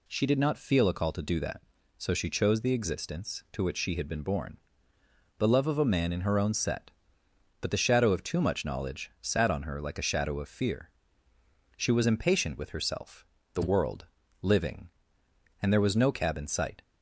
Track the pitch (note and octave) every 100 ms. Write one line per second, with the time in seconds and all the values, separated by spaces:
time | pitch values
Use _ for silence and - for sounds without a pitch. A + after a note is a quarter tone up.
0 | _ - C3+ C#3 C#3+ - - C3+ G2+ E2+
1 | D#2+ - D2+ E2+ D2 - _ _ _ _
2 | - A2 F#2 - G#2 A2 B2 B2+ F#2+ -
3 | - D#2 G2+ - _ - F#2 - - D#2+
4 | D2 D2+ D2+ G2 B1 - _ _ _ _
5 | _ _ _ _ A2 B2+ C#3+ D3 C#3+ F2+
6 | E2+ F2 G2+ G2+ G#2 G#2+ - - - _
7 | _ _ _ _ _ _ F2+ G2+ - A#2+
8 | A#2 F2+ - E3+ C3 - D#2 C2+ C2+ -
9 | - _ - - A2+ D2 D2 C#2+ D2 -
10 | - D#2+ C#2+ C#2+ C#2+ - B2+ C2 - _
11 | _ _ _ _ _ _ _ - - A#2+
12 | A#2 A2 F3 F#3+ - - - D#2 - -
13 | - - _ _ _ - F2 G2 C2+ G1+
14 | - _ _ _ F#2 G2+ C#2+ - - _
15 | _ _ _ _ _ _ G2 G#2 G2+ G#2
16 | C3 - E2 D2 D2 - D2+ - _ _